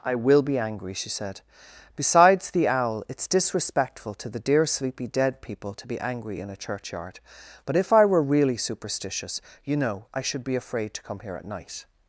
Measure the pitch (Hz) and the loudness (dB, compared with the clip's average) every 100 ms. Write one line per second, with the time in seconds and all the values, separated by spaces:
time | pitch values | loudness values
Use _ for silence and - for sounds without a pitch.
0 | 127 123 120 143 139 131 110 104 95 95 | -2 0 6 6 6 -2 -2 -6 -8 -10
1 | 110 - 101 95 _ _ - - - - | -8 -8 -8 -10 _ _ -20 -20 -18 -6
2 | 135 170 180 190 - 180 123 131 120 110 | 4 8 8 8 0 0 2 2 0 -4
3 | - 131 - 185 - 180 - - 127 - | -8 -10 0 0 2 -2 -2 0 -2 -4
4 | 110 101 117 110 131 147 156 - 135 - | -12 -10 -8 -6 2 4 2 -2 -6 -6
5 | 120 131 131 127 - 101 101 101 120 120 | -4 0 0 -2 -12 -10 -10 -12 -10 -6
6 | 120 123 110 95 101 98 - 101 - 90 | -6 -6 -8 -8 -10 -12 -8 -10 -8 -10
7 | 90 - _ - - - - 170 190 220 | -10 -16 _ -20 -20 -14 -2 -2 4 6
8 | 208 180 139 147 139 117 - 110 107 - | 6 4 4 2 2 0 -6 -8 -8 -8
9 | 98 - 92 - - - - 147 127 98 | -8 -8 -10 -12 -14 -16 -4 -2 -2 -4
10 | - 131 131 139 123 127 - 120 107 - | -6 -6 -4 -6 -2 -4 -2 -4 -4 -8
11 | - 101 110 90 95 95 - - - _ | -10 -10 -8 -10 -8 -12 -12 -16 -18 _